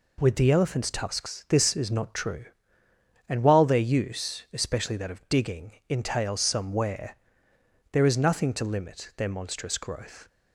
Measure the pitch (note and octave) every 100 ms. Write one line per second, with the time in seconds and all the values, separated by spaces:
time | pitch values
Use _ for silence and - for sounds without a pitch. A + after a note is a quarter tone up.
0 | _ - C3+ A#2 B2+ D#3 F#3 C3+ - -
1 | - - - - _ D#3 - - G#2+ A2
2 | A2 - A2 E2 - _ _ _ _ _
3 | _ _ - B2 B2+ D#3 D3 B2+ A2+ C#3
4 | A2 A#2+ - - - - - A2+ - G#2+
5 | F#2+ F2+ _ C#3 A#2 E2+ G#2 - _ B2+
6 | A#2+ B2 G#2 G2+ - A2+ F#2+ G#2 A2 -
7 | - - _ _ _ _ _ _ _ C#3+
8 | C#3 B2 D3 E3 C#3+ - A2 G#2 F2+ -
9 | - - G#2 F#2+ F#2 - F2 - - F2
10 | - - - _ _